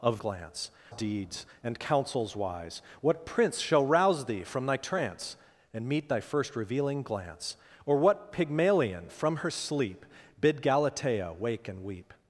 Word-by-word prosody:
Of 120 -2 +3
glance 100 -5 -6 0.2
deeds 105 -4 -5 0.2
and 120 -1 -5
counsels 135 -7 0
wise! 90 -4 -6 0.2
What 165 +2 +2
prince 235 -4 +2
shall 145 -3 +5
rouse 165 -2 +5
thee 105 -7 -4
from 130 +8 -4
thy 135 -1 +2
trance, - - -3 0.4
And 115 +2 -6
meet 150 +1 0
thy - - 0
first 145 -4 -2
revealing 140 +6 -1
glance, 100 -8 -6 0.3
Or 145 0 +5
what 205 +5 +4
Pygmalion 160 - +2
from 155 +1 0
her 170 +3 -1
sleep 135 -12 -2 0.3
Bid 150 -1 +4
Galatea 135 - +2
wake 115 +5 -4
and 95 -2 -10
weep 95 -2 -11
130 Hz, 150 wpm, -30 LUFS, 105-150 Hz, 0.4 s, shall